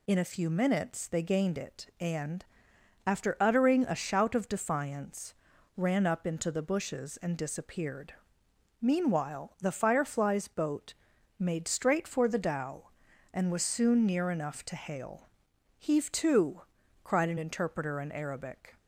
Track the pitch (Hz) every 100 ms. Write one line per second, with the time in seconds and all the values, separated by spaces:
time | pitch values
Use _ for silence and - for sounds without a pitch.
0 | - 190 175 - 165 165 269 180 - -
1 | - 170 165 190 190 143 - - - _
2 | 170 160 147 180 - _ _ _ _ _
3 | - 196 208 - 208 247 262 262 254 165
4 | - 196 220 240 196 202 - 151 143 143
5 | 139 - - _ _ _ _ - 180 190
6 | 185 165 175 160 175 156 156 196 - 139
7 | 139 - 175 170 156 - - - 151 135
8 | 147 - _ _ _ _ _ _ 233 320
9 | 339 160 139 139 147 _ 185 - 220 247
10 | 285 - 208 202 - - 156 147 - -
11 | _ _ _ _ 180 165 165 - 247 311
12 | - - 240 226 175 139 131 139 - _
13 | _ _ _ - 180 175 - - 233 240
14 | 214 180 180 170 147 - - 165 - 143
15 | 113 - - _ _ _ _ _ - 302
16 | - - 320 254 151 185 - _ _ _
17 | - 185 165 165 160 - 170 - 151 143
18 | 147 147 147 135 135 - - _